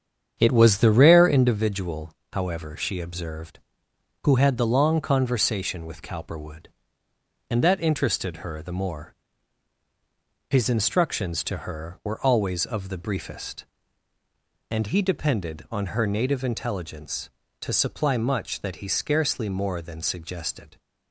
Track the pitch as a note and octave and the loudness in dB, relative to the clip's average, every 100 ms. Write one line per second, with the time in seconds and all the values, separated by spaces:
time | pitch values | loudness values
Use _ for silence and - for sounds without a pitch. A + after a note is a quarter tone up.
0 | _ _ _ _ A#2 B2 A2+ G#2 A#2 G#2+ | _ _ _ _ 4 8 8 8 6 8
1 | D3 F3 F3 C3+ B2 G#2+ G#2+ G2 F2+ D#2 | 10 10 8 6 4 2 0 -2 -4 -6
2 | D#2 _ _ G2 F#2 E2 D#2 D#2 - F#2 | -8 _ _ -4 -2 -4 -6 -8 -6 -4
3 | E2+ E2+ E2 D#2+ E2 - _ _ _ _ | -6 -6 -6 -6 -10 -16 _ _ _ _
4 | _ _ - B2 C#3 A#2+ A#2 B2 D#3 D#3+ | _ _ 2 4 4 2 2 2 2 0
5 | - C3+ B2 B2 - G#2 F#2+ F2 E2 - | 2 2 2 0 -2 -2 -4 -8 -10 -12
6 | - F2 - D#2+ D2+ D2+ - _ _ _ | -10 -10 -8 -10 -10 -14 -18 _ _ _
7 | _ _ _ _ _ A#2+ D#3 F#3 D#3+ D3+ | _ _ _ _ _ 2 2 2 0 2
8 | B2+ - F#2+ E2+ E2+ D#2+ D#2+ F2+ F#2+ D2+ | 0 0 -4 -6 -8 -8 -6 -4 -4 -6
9 | D2+ _ _ _ _ _ _ _ _ _ | -12 _ _ _ _ _ _ _ _ _
10 | _ _ _ _ _ C3+ A#2 A#2 - - | _ _ _ _ _ 0 2 0 0 0
11 | E3 - F2+ E2 - F2+ - D#2 E2 F2+ | 0 -2 -4 -4 -6 -6 -6 -8 -10 -8
12 | G#2 G#2+ C3+ A#2+ G2 F2+ - A2 F#2+ F#2 | -6 -2 2 2 0 -2 -4 -6 -6 -6
13 | G#2+ F#2+ - - - - - _ _ _ | -4 -4 -4 -12 -12 -14 -20 _ _ _
14 | _ _ _ _ _ _ _ A2 G#2 F3+ | _ _ _ _ _ _ _ -4 0 0
15 | F#3+ E3+ D#3 A#2 E2+ D#2+ - G#2+ F#2+ - | 0 0 0 0 -4 -10 -6 -4 -4 -2
16 | G#2 G2+ B2+ C3+ B2+ A#2 B2 G2 E2 D2+ | 0 0 0 0 -2 -4 -4 -4 -6 -12
17 | D2+ - - _ _ _ - - C3 - | -10 -10 -12 _ _ _ -6 -2 -2 -2
18 | D3 B2 A#2+ B2 - - G2 - G2 - | 0 0 0 -2 -4 -6 -8 -6 -6 -6
19 | - D3+ D3 - G#2+ F#2+ G2 F2 E2 E2 | -2 0 0 -2 -2 -2 -2 -4 -6 -6
20 | - F2 D#2+ F2 - - - - _ _ | -6 -6 -8 -8 -8 -10 -18 -20 _ _
21 | _ | _